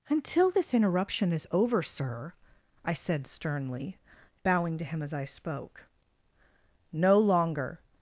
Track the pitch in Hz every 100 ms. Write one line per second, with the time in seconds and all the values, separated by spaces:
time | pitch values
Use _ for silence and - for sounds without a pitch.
0 | - 302 - 330 370 381 - 240 208 180
1 | 196 - 185 165 - 175 240 226 151 -
2 | 131 117 151 - _ _ _ _ - 165
3 | - 156 131 - 156 147 131 127 160 -
4 | _ - _ _ 190 180 170 160 147 160
5 | 147 151 139 - - 139 - - - _
6 | _ _ _ _ _ _ _ _ _ 156
7 | 180 202 214 175 170 147 127 - _ _